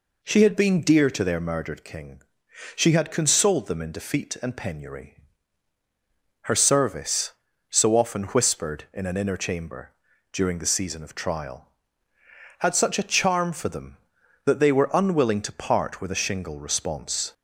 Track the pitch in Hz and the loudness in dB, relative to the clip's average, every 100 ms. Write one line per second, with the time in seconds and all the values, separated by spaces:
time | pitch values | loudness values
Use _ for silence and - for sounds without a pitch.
0 | _ _ - 214 214 - 202 185 143 156 | _ _ 0 6 6 6 2 2 4 6
1 | 135 - 90 85 85 82 78 76 - 82 | 4 2 0 0 -2 -4 -6 -10 -12 -14
2 | 71 69 _ _ _ - - - 170 160 | -14 -20 _ _ _ -18 -16 2 4 4
3 | 151 - 156 - 208 170 - 82 80 80 | 2 0 2 4 4 2 -2 -6 -6 -8
4 | - 147 - - 127 120 - 78 69 69 | -4 -4 -4 -8 -8 -6 -8 -8 -10 -14
5 | 73 _ _ _ _ _ _ _ _ _ | -16 _ _ _ _ _ _ _ _ _
6 | _ _ _ _ - 110 - 139 127 82 | _ _ _ _ -2 2 4 4 2 -4
7 | 69 - - _ _ _ _ - 110 113 | -6 -4 -6 _ _ _ _ 2 4 4
8 | 113 101 101 127 120 - 80 73 - 98 | 2 -4 0 2 2 -2 -6 -10 -12 -8
9 | 92 92 101 90 - 87 82 64 - _ | -4 -2 -2 -4 -4 -6 -6 -12 -16 _
10 | _ _ _ - 92 85 85 - 92 80 | _ _ _ -2 -2 0 -2 -2 -4 -8
11 | 73 - 92 80 71 64 _ _ _ _ | -12 -8 -4 -4 -6 -12 _ _ _ _
12 | _ _ _ - - - 180 - - - | _ _ _ -20 -20 -4 -2 2 0 0
13 | 190 - 190 180 175 165 95 82 67 - | 0 0 2 2 0 -4 -6 -8 -12 -18
14 | _ _ _ _ - 139 147 135 139 165 | _ _ _ _ 0 4 4 4 2 2
15 | 196 160 120 104 - - - 113 80 - | 2 2 2 0 -4 -12 0 0 0 -6
16 | 92 92 - 95 85 73 71 - - 73 | -6 -4 -4 -4 -6 -10 -6 -4 -4 -6
17 | - - - _ | -6 -6 -6 _